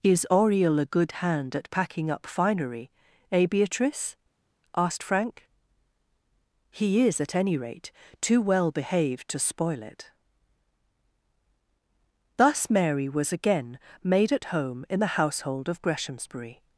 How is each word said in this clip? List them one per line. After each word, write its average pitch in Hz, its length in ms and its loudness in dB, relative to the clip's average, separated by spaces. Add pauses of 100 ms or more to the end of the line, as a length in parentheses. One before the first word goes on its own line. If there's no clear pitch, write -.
"Is 185 280 4
Oriel 185 480 4
a 143 80 0
good 170 240 0 (120)
hand 147 320 -2
at - 140 -6
packing 170 400 -4
up - 160 -6
finery 147 640 -2 (420)
eh, 180 140 4
Beatrice?" 208 720 -2 (600)
asked 175 260 0
Frank. 214 460 -4 (1200)
"He 214 360 2
is, 160 160 0
at - 120 -6
any 185 220 0
rate, 120 340 -10 (300)
too 233 220 2
well 185 280 2
behaved 147 580 -2
to 147 100 -6
spoil 165 440 -2
it." - 280 -16 (2250)
Thus 285 320 4
Mary 151 400 2
was 143 240 -2
again 143 460 -2 (240)
made 190 280 2
at 269 220 -2
home 135 380 -4
in 190 100 -2
the 196 240 0
household 135 460 -2
of 175 140 -6
Greshamsbury. 123 800 -8 (140)